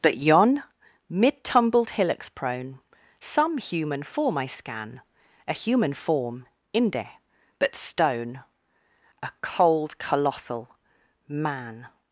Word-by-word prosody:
But 160 - +4
yon, 200 - +6 0.5
mid 255 +10 +2
tumbled 235 -1 +4
hillocks 190 -4 -1
prone, 130 0 -6 0.4
Some 310 +1 +1
human 155 - -4
form 275 - -1
I 135 -1 -2
scan 110 -4 -6 0.5
A - - -1
human 230 - +1
form, 125 -4 -3 0.3
inde, 210 - +1 0.5
but - - +1
stone: 120 +2 0 0.8
A - - -6
cold, 160 -3 +2
colossal 135 -4 -2 0.6
Man! 130 -6 -6
150 Hz, 105 wpm, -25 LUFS, -, 0.8 s, yon